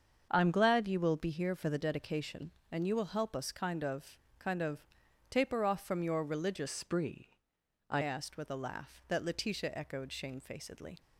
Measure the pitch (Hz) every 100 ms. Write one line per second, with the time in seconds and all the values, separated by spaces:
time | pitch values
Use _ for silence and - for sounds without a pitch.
0 | _ _ _ 180 180 180 226 233 202 185
1 | 170 156 170 151 180 185 160 147 156 147
2 | - 151 147 - 147 - _ 165 180 226
3 | 196 208 220 131 - - 185 170 147 135
4 | - - _ _ 196 180 160 147 - _
5 | _ _ _ 254 269 240 202 196 - 175
6 | 170 160 151 151 180 190 139 - - 175
7 | 139 - - _ _ _ _ _ _ 143
8 | 147 131 - - 151 135 127 - - -
9 | - 170 165 165 220 196 170 - 151 135
10 | 135 - 135 131 - - - - - 175
11 | _